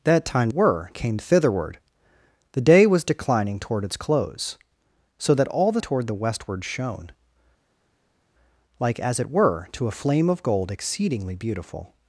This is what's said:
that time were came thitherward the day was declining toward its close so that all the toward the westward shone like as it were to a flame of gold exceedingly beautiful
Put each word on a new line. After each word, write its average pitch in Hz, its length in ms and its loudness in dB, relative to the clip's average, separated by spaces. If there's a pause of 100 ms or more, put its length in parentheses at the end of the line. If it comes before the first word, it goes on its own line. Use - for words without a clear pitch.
that 160 220 4
time 120 280 0
were 135 380 0
came 113 280 -4
thitherward 120 600 2 (720)
the 131 80 -4
day 165 240 10
was 185 200 2
declining 104 540 -2
toward 104 260 -4
its 92 120 -6
close - 600 -2 (600)
so - 180 2
that 135 140 2
all 185 220 0
the 220 100 -2
toward 127 300 -2
the 113 60 -4
westward 101 500 -4
shone 107 480 -8 (1700)
like 120 180 -2
as 123 220 -4
it 123 100 -4
were 131 420 0
to - 140 -4
a 107 60 -2
flame 151 360 0
of 180 140 -2
gold 98 300 -2
exceedingly 101 640 -4
beautiful 95 580 -8 (140)